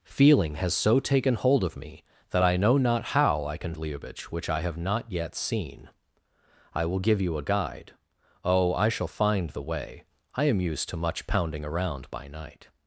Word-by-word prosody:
Feeling 140 - +5
has 90 +3 -1
so 110 +7 +4
taken 135 -2 +2
hold 130 +2 +3
of 85 -3 -3
me - - -13 0.3
that 90 - +3
I 90 0 +4
know 110 +8 +5
not 120 -3 +2
how 140 - +3
I 75 +1 -4
can 85 -2 -6
Lyubich 75 -2 -8
which 85 0 -5
I 80 -1 0
have 85 -2 -4
not 100 +6 -3
yet 85 -3 -4
seen." - - -4 0.9
"I 85 - 0
will 90 +3 -1
give 105 +1 +2
you 85 -4 -1
a 75 - -4
guide." 100 +4 -3 0.5
"Oh, 90 0 +3
I 110 - +3
shall 90 -6 -1
find 100 -2 0
the - - -7
way. - - -7 0.3
I 140 - +1
am 120 -11 +3
used 80 -5 -2
to - - -6
much 85 0 -3
pounding 75 -3 -2
around 75 -4 -4
by 70 - -9
night. 80 +2 -14
90 Hz, 195 wpm, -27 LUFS, 80-110 Hz, 0.9 s, Feeling